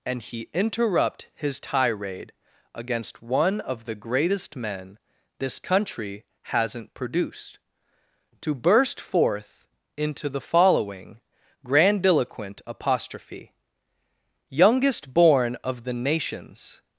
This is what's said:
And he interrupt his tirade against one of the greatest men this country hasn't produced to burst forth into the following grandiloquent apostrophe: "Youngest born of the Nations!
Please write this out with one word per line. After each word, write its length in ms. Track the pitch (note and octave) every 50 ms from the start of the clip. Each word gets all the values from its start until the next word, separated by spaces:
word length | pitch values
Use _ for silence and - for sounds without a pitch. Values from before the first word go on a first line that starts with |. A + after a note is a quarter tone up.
| _
And 160 | B2+ B2+ B2
he 280 | - - - A2+ A2 _ -
interrupt 760 | E3+ G#3 A3+ - A3+ A#3 A3 F3+ D#3 B2 A2 - - - _ _
his 240 | _ D3 C#3+ C3 -
tirade 720 | - - - C3+ C3 B2 A2 G2+ G2+ G2 F#2 F#2 G2 - _ _ _ _ _ _ _ _ -
against 480 | A#2+ A#2+ A#2+ A#2+ A#2 A2+ - - -
one 400 | - A#2 B2 C#3 D#3+ F#3+ G3+ G#3+
of 240 | - - C3 A#2 A2+
the 100 | - A2+
greatest 600 | G#2 A2 A#2 A#2+ C3+ D#3 F3 G3 G3 - - -
men 420 | C3 A#2 G#2+ G2 F#2+ F#2 F#2+ G2+ _ _ _ _ _ _ _ _ _
this 200 | C3+ C3 - -
country 680 | - - F#3 G3+ G#3+ - - - G#2+ G2+ G2 G#2 _ _ _ _ _
hasn't 500 | - - A#2+ A2+ A2+ - A#2+ A2 - _
produced 680 | - B2+ A#2+ A#2+ E3+ E3+ - - - - - - _ _ _ _ _ _ _ _ _ _ _ _ _ _ _ _ _
to 140 | - D#3 D3
burst 440 | B2 A#2 E3+ G#3 A#3+ C4+ - - -
forth 680 | - - - F3+ D3 A#2 G#2 G#2 G#2 - - _ _ _ _ _ _ _ _
into 320 | - D3+ D3+ C#3+ - - C#3+
the 120 | C3 C3+
following 760 | - - - E3+ F#3 F#3+ E3+ B2+ G#2+ G2+ G2 F#2 F#2+ F#2+ G#2 - _ _ _ _ _ _ _ _ -
grandiloquent 960 | B2 C3+ D3 E3+ G3 G#3 G3 F3 F#3+ F3 D3 B2 - - - G#2+ G2 G2+ - -
apostrophe: 880 | - A#2 _ - C#3 C3 A#2+ - - - G2+ - _ G#2 F#2 - _ _ _ _ _ _ _ _ _ _ _ _ _ _ _ _ _ _ _ _
"Youngest 640 | _ C3 C3+ F3 G#3+ B3 C4 B3 C#4 B3 - - C3 B2+
born 420 | E3+ F3 E3 D3 C3 B2 A#2 B2 - -
of 200 | C3 B2+ B2 A#2
the 100 | B2 B2
Nations! 880 | A#2+ B2 C#3 D#3+ D#3+ - - A2+ F#2+ F2 F2+ F#2+ - - - - - _ _ _